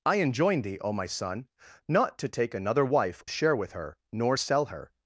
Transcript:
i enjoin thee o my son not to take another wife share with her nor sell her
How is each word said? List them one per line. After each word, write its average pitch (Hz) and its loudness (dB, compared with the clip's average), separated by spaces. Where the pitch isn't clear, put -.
i 180 2
enjoin 156 2
thee 98 -6
o 104 -2
my 98 -2
son 95 -6
not 190 2
to 139 -4
take 120 -2
another 110 0
wife 123 0
share 151 0
with 101 -4
her 80 -10
nor 120 2
sell 139 2
her - -14